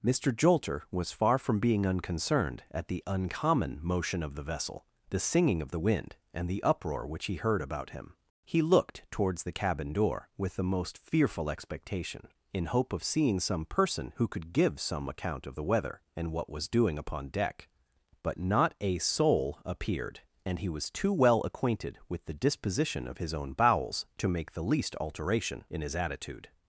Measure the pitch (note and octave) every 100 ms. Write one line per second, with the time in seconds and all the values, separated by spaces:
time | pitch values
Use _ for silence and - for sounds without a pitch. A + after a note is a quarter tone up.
0 | A#2+ C3 C#3+ A2+ E3 F3 - D2 - F2+
1 | F2 - A2 C3 - G#2+ A#2 G#2+ G2 F#2
2 | - E2 - D3+ D#2+ A#1+ - D#2 - F2+
3 | - F#2+ F#2 - D#3 D#3 D2 B1+ E2+ F2+
4 | E2+ F2+ D#2 C#2+ C#2+ D#2+ - - _ _
5 | - F#2+ - E3+ E3+ E2+ C#2 E2+ F#2 F#2+
6 | - - _ - F2 F#2+ - - E2 C2+
7 | B1 D#2 - F2 A2 G#2 C#2 D2 C2+ C#2+
8 | G1+ - _ _ - E3 D#3+ F3+ - -
9 | - - G2 F2+ F2+ - G2 D2+ D2 D2+
10 | G#2 B1 - - F#2+ - F#2 F#2+ F#2 -
11 | - E3 C#3 - D2+ D2 - D#2+ - F#2+
12 | D#2+ - - _ _ F#2+ E2+ B2 C3+ E2+
13 | - D#3 C#3+ F#2+ - E2+ D#2+ - F#3+ -
14 | C2 - A#2 F2 E2 G#2 F3 D2 - D#2+
15 | C#2 - F2+ C#2 C#2 C2+ D2+ A2 C#2 -
16 | _ - E2+ D#2+ - D#2 D#2+ A2+ G#2+ D2
17 | - D2 C#2 G2 G2+ - - _ _ _
18 | _ _ D#2+ - F#2 G#2+ D#3 - G2+ F2
19 | - - D#3 F#2 C2+ C#2+ - F2+ - E2
20 | A#1 - _ _ F2+ F2+ F#2+ D2+ - -
21 | G3 F#3+ B2 A2+ - - B2+ A2 D2 -
22 | - F2 - D2 C#3 - G#2+ G2 D#3 -
23 | B1 B1 E2 D#2 C#2 C#2 A#2+ F2+ A#1+ -
24 | - - G2 F2 D#2 - F2+ D3+ - -
25 | D#2 - D#2 A2+ - - - D#2+ D2+ E2
26 | E2 C#2 - A#1 - _